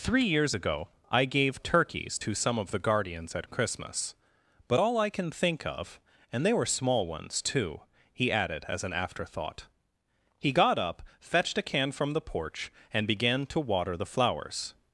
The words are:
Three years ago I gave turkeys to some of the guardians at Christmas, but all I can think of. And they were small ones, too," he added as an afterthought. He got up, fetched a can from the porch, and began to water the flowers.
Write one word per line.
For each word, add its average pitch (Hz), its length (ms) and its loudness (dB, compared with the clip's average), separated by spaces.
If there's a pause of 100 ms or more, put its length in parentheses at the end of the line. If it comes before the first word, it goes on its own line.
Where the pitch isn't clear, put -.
Three 247 220 4
years 151 300 2
ago 82 340 -2 (240)
I 131 140 4
gave 135 360 0
turkeys - 560 0
to 107 180 -2
some 120 240 0
of 98 100 -4
the 101 160 -2
guardians 90 500 0
at 85 140 -6
Christmas, - 640 -4 (540)
but 123 120 4
all 226 220 4
I 208 100 2
can 175 220 -4
think 170 340 0
of. - 360 -8 (320)
And 127 120 0
they 220 80 4
were 151 140 2
small 127 400 2
ones, 78 340 -6
too," 90 400 -2 (320)
he 123 200 2
added 85 340 0
as 90 160 -4
an 92 100 -4
afterthought. - 760 -6 (680)
He 147 140 2
got 180 280 4
up, 85 240 -4 (180)
fetched - 380 0
a 202 40 -2
can 139 300 0
from 147 200 -2
the 156 140 -2
porch, - 460 -6 (200)
and 107 140 2
began 120 400 2
to - 140 -2
water 92 360 0
the 95 160 -4
flowers. - 640 -2 (180)